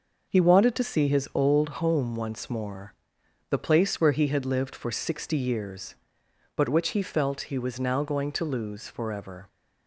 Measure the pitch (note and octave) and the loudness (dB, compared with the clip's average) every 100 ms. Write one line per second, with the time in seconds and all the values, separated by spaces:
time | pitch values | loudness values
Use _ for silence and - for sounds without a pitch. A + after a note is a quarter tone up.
0 | _ _ _ F#3 F3 F3+ A#3+ - A#3+ - | _ _ _ 4 8 6 6 0 -2 2
1 | C#3+ C#3+ C#3 - C#3 D3 D3+ - E3 D#3+ | 2 2 0 0 4 4 2 -2 0 0
2 | A#2+ A#2 A2 A2 - A#2 G#2 F#2+ G2 _ | 0 -2 -4 -6 -6 -6 -4 -8 -14 _
3 | _ _ _ _ _ C#3 - D#3+ G3 - | _ _ _ _ _ -4 2 4 4 2
4 | D#3 C3+ C#3+ C#3+ C3 C3 C3 - A#2+ - | 2 4 0 0 0 -2 -2 -4 -6 -4
5 | - D#3 - D3 B2+ A#2 G2 F#2+ - - | -4 -4 -4 -2 0 -2 -4 -8 -14 -16
6 | _ _ _ _ _ - C#3 D#3 - G#3 | _ _ _ _ _ -2 2 2 0 -4
7 | F#3 D#3+ C#3 C#3 - C3+ B2 B2+ B2+ C3 | -2 0 -2 -4 -6 -4 -4 -4 -2 -2
8 | D3 C#3+ C#3+ - D#3+ B2+ G#2+ G#2 - - | -2 -2 -2 -4 -2 -2 -4 -8 -12 -6
9 | A2+ G#2 G2+ F#2 F#2+ _ _ _ | -4 -4 -8 -14 -16 _ _ _